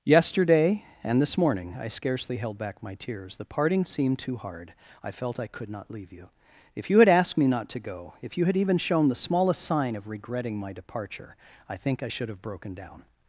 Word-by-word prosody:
Yesterday 165 +4 +5 0.2
and 120 +4 +2
this 145 - +1
morning 95 - 0
I 115 - -7
scarcely 125 +1 -4
held 110 -3 -6
back 105 -2 -8
my 95 -3 -11
tears; 100 -2 -10
the 105 - -11
parting 170 - +1
seemed 130 -5 0
too 130 -1 -6
hard, 85 -6 -12 0.3
I - - -7
felt 125 0 -7
I 125 - -4
could 110 0 -12
not 100 -2 -12
leave 100 -5 -13
you. 90 0 -19 0.5
If - - -9
you 200 - +5
had 230 -3 +11
asked 180 -1 +5
me 150 - +5
not 125 -4 0
to 125 - -7
go, 90 -6 -12
if - - -12
you 175 - +1
had 190 +1 +2
even 190 -2 +2
shown 160 -4 +3
the 125 - -1
smallest 180 +5 +1
sign 140 -8 0
of 105 0 -11
regretting 115 +1 -6
my 100 -1 -8
departure, 90 0 -11 0.3
I - - -7
think 135 -2 -3
I 120 - -5
should 115 0 -5
have 100 -3 -12
broken 100 -2 -10
down. - - -16
125 Hz, 220 wpm, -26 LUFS, 105-160 Hz, 0.5 s, had